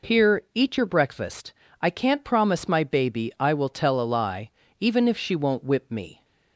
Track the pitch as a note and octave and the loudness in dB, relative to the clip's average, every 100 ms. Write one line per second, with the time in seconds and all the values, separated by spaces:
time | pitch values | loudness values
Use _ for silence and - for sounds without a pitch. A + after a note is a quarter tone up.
0 | - A3+ G#3 G3+ _ A3 C4 - G#3 E3+ | 2 4 4 4 _ -2 0 0 0 2
1 | C#3 - F#2+ - - _ _ _ F3 - | 0 -2 -8 -8 -18 _ _ _ -4 0
2 | B3+ C#4+ - A#3 G#3 F3 - D#3+ D3+ C#3+ | 0 0 0 0 2 0 0 0 0 0
3 | B2+ A2+ A2+ - C#3+ D3+ C3+ - D3+ C3 | 0 -2 -6 -2 -2 0 -2 0 0 0
4 | A#2 A#2 G#2+ F#2 A2 _ _ _ A3+ A#3 | 0 -2 -2 -6 -12 _ _ _ -2 2
5 | A#3+ A3+ - F3 C#3+ C3 C3+ C3+ _ A2+ | 0 -2 -4 -2 -2 -2 -2 -2 _ -10
6 | E2+ - _ _ _ | -10 -16 _ _ _